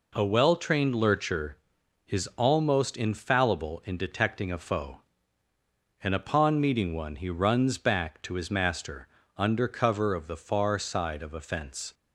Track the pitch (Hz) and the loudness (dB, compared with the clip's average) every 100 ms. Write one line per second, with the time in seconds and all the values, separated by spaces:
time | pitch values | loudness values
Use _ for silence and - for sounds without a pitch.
0 | _ 117 101 110 147 170 - 151 139 120 | _ -2 2 6 4 4 0 0 2 2
1 | 110 98 - 85 76 - _ _ _ _ | 2 2 0 -4 -4 -10 _ _ _ _
2 | _ 101 90 - 123 156 156 139 131 - | _ -4 -4 0 2 4 4 2 0 -2
3 | 110 104 - 127 127 87 80 80 - 87 | -2 -2 2 4 4 2 -2 -8 -6 -4
4 | 92 - 110 - 95 87 - 87 69 67 | -6 0 0 0 -6 -6 -4 -4 -4 -14
5 | _ _ _ _ _ _ _ _ _ _ | _ _ _ _ _ _ _ _ _ _
6 | 98 95 - 151 151 151 143 117 90 80 | -2 -2 0 2 4 4 2 0 0 -4
7 | 78 76 90 85 98 120 131 127 123 98 | -6 -8 -6 0 2 4 2 0 0 0
8 | 85 _ - 90 87 101 90 85 - 67 | -2 _ -6 -6 -2 0 0 0 -10 -14
9 | - _ _ - 104 113 123 - 120 104 | -16 _ _ -2 0 0 -2 0 0 2
10 | 107 90 78 80 - 104 104 101 - 95 | 0 -2 -6 -12 -4 0 0 -2 -2 -4
11 | 82 76 78 78 - 85 73 - - _ | -4 -6 -10 -12 -6 -8 -6 -12 -14 _
12 | _ | _